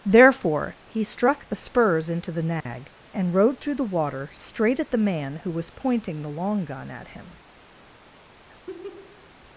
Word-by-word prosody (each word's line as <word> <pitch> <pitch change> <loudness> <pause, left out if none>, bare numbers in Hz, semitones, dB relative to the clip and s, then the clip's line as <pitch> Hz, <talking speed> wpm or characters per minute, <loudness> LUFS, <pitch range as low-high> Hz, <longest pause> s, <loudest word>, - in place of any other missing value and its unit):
Therefore 225 - +7
he 220 -1 -3
struck 270 +6 0
the - - -3
spurs 185 -7 +2
into 170 +2 -4
the 165 0 -4
nag, 150 -5 -6 0.2
and 185 -4 -1
rode 225 +8 +4
through 290 -1 -4
the 275 - -1
water 150 - -3
straight 235 +6 -1
at 310 - -3
the 245 - +1
man 160 -8 -1
who 185 - -4
was 165 0 -5
pointing 225 - -3
the 150 - -8
long 185 +5 -3
gun 135 -3 -11
at - - -13
him. - - -18
185 Hz, 155 wpm, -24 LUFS, 160-235 Hz, 0.2 s, Therefore